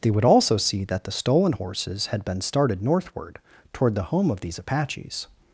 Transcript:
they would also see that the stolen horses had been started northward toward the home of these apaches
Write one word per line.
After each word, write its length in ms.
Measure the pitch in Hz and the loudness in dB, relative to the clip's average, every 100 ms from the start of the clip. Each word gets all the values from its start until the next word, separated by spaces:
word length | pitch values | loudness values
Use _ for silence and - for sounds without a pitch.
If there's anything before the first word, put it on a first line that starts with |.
they 100 | 113 | 2
would 140 | 104 | 4
also 320 | 117 123 - 107 | 6 6 6 0
see 260 | - 101 | 0 -2
that 180 | 95 92 | -4 -4
the 80 | - | -4
stolen 420 | - - 147 196 | -4 2 4 4
horses 560 | 113 92 95 - 92 - | 0 -6 -8 -8 -6 -4
had 160 | 104 | -4
been 180 | 101 95 | -4 -4
started 400 | - 139 143 92 | -2 0 2 0
northward 580 | 113 175 - - 80 - _ - _ | 0 0 -2 -14 -14 -18 _ -20 _
toward 220 | - 123 104 | 0 2 2
the 80 | |
home 280 | 87 170 190 | -2 0 0
of 80 | 98 | 0
these 180 | 87 - | -6 -10
apaches 720 | - 139 143 - - - - - _ | -4 -4 -2 -8 -10 -12 -14 -20 _